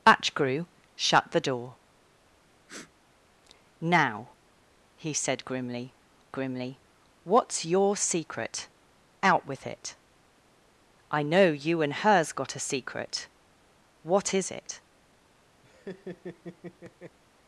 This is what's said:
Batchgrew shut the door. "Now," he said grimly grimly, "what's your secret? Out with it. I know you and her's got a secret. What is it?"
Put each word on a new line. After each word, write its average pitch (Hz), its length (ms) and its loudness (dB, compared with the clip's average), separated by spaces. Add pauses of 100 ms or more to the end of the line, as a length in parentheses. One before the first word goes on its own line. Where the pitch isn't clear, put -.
Batchgrew 156 600 4 (300)
shut - 360 2
the 165 100 2
door. 127 360 -6 (2000)
"Now," 139 540 0 (600)
he 151 180 -8
said 131 300 -2
grimly 123 520 -8 (360)
grimly, 131 500 -6 (420)
"what's - 420 0
your 196 300 2
secret? - 720 -6 (560)
Out 185 240 4
with 139 180 -10
it. - 300 -12 (1160)
I 151 100 0
know 165 300 6
you 156 280 0
and 143 120 2
her's 196 400 4
got 135 240 -6
a 127 240 -4
secret. - 480 -8 (720)
What 190 320 0
is 190 160 -2
it?" - 300 -14 (2750)